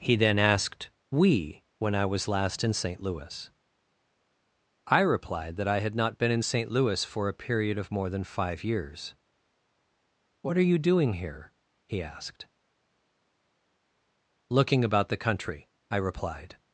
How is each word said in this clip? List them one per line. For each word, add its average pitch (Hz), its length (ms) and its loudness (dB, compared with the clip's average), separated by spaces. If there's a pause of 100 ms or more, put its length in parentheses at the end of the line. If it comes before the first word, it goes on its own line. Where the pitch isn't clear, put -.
He 120 140 4
then 107 240 4
asked 104 500 2 (220)
we 135 520 2 (140)
when 107 160 0
I 101 140 2
was 95 200 -2
last 98 360 0
in 113 100 0
Saint 90 280 -6
Louis. 87 500 -8 (1400)
I 156 140 4
replied 87 560 -2
that 101 100 -2
I 101 120 2
had 104 140 -4
not 110 240 -2
been 120 140 0
in 117 100 0
Saint 113 320 -2
Louis 117 320 0
for 101 240 -4
a - 160 -8
period 107 340 -2
of 101 140 -8
more 98 160 -2
than 95 160 -4
five 87 400 -4
years. 90 500 -6 (1300)
'What - 160 -2
are 185 140 4
you 170 80 4
doing 151 420 2
here?' 76 320 -10 (340)
he 98 160 -4
asked. - 440 -14 (2000)
'Looking 131 340 4
about 101 240 2
the - 160 -4
country,' 90 440 -4 (220)
I 101 60 0
replied. 90 600 -6 (160)